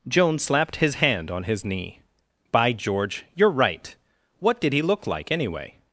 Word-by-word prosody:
Jones 165 -4 +3
slapped 150 +2 +1
his 150 -5 +1
hand 120 - +2
on 90 +1 -6
his 105 +1 -4
knee. 95 -3 -7 0.5
"By 120 +1 +5
George, 100 -2 -4
you're 210 +4 +5
right. - - 0 0.4
What 235 +1 +1
did 150 -5 +1
he 145 - +3
look 200 +6 -1
like, - - -4
anyway?" - - -4
140 Hz, 170 wpm, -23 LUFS, 100-160 Hz, 0.5 s, By